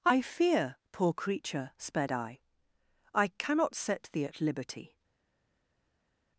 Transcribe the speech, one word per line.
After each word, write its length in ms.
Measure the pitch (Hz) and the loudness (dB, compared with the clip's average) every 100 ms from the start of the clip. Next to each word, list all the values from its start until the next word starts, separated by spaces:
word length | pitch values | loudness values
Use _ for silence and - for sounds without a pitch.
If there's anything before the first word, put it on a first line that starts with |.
I 200 | 233 262 | 6 4
fear, 560 | - - 349 285 135 - _ | 2 2 4 4 0 -6 _
poor 220 | - 175 | 0 0
creature! 600 | 160 196 196 - 143 131 _ | 2 -4 -4 -4 -6 -6 _
sped 340 | - 156 139 | -4 -2 0
I, 280 | 127 113 127 _ _ _ _ _ _ _ | -2 -4 -12 _ _ _ _ _ _ _
I 140 | 208 202 | 0 0
cannot 480 | _ - 302 320 | _ 0 2 2
set 340 | - - 196 - | 0 -4 -4 -4
thee 140 | 160 | -4
at 160 | 143 - | -4 -2
liberty. 560 | 156 135 127 - - _ _ _ _ _ _ _ _ _ _ _ _ _ _ | -2 -2 -8 -12 -16 _ _ _ _ _ _ _ _ _ _ _ _ _ _